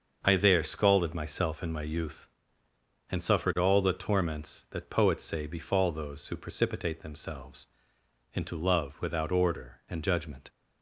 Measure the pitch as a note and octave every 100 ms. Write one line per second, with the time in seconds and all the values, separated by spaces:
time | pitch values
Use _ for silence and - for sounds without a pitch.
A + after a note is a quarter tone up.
0 | _ _ - F#2+ G2+ F2 E2+ - G2+ G2
1 | E2 D#2+ D2+ - E2+ D#2+ E2 D#2 D2+ D#2+
2 | D#2+ - - _ _ _ _ _ _ _
3 | _ F#2+ - G2+ F#2 F2 F#2 G2+ F#2 -
4 | - G2+ E2+ D#2 D2+ - - F2+ - -
5 | G#2 E2+ - D#2+ D2+ E2 - G2 F#2 D#2
6 | D2 C#2+ - E2+ - - A2+ - F2 D#2+
7 | D#2+ D2+ - C#2+ C2+ - - _ _ _
8 | _ _ _ - E2+ E2 F2 F2 C#2+ -
9 | E2+ D#2+ D#2+ F2+ F2+ D2+ B1+ - _ E2+
10 | D2+ F2 D#2+ C2+ - _ _ _